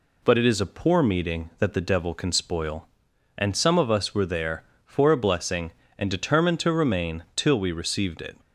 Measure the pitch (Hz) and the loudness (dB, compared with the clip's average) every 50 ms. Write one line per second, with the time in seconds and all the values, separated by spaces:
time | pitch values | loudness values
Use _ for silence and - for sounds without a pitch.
0 | _ _ _ _ _ 123 120 117 120 123 113 98 98 - _ - - 160 175 175 | _ _ _ _ _ 2 4 4 4 2 2 2 -2 -4 _ -2 0 2 4 4
1 | 147 110 92 90 82 85 82 82 80 80 _ _ 107 95 - 98 87 - 98 90 | 4 2 2 0 -2 -2 -4 -6 -6 -10 _ _ -2 0 0 -2 0 0 0 0
2 | 82 87 82 - - 92 85 - - - 90 82 80 78 76 80 - _ _ _ | 0 -4 -6 -4 -4 -2 -2 -4 -4 -2 -4 -4 -4 -4 -6 -8 -12 _ _ _
3 | _ _ _ _ _ _ _ - 101 104 92 - - 170 175 180 151 113 110 104 | _ _ _ _ _ _ _ -4 -4 -2 -2 0 2 2 4 2 2 2 2 0
4 | 95 - - 104 98 82 90 82 80 80 80 - _ _ _ _ _ _ - - | 0 -2 -2 -2 -2 0 -2 -4 -4 -4 -6 -8 _ _ _ _ _ _ 0 2
5 | 139 151 160 131 - 101 90 85 - - 92 87 85 80 - _ _ _ _ - | 4 4 4 4 2 0 0 0 -2 -4 -4 -4 -4 -6 -10 _ _ _ _ -4
6 | 104 98 98 95 - - 147 156 170 175 170 156 - 170 160 165 160 131 95 90 | -2 -2 -2 -4 -2 0 2 2 2 2 0 0 -2 -2 0 2 0 0 0 0
7 | 85 82 80 82 - _ _ - - 151 143 107 95 90 82 82 87 - - - | -2 -4 -6 -8 -12 _ _ -2 2 2 2 2 0 -2 -4 -4 -6 -6 -4 -2
8 | 101 90 78 - 76 - - _ _ _ | -4 -4 -6 -10 -14 -14 -14 _ _ _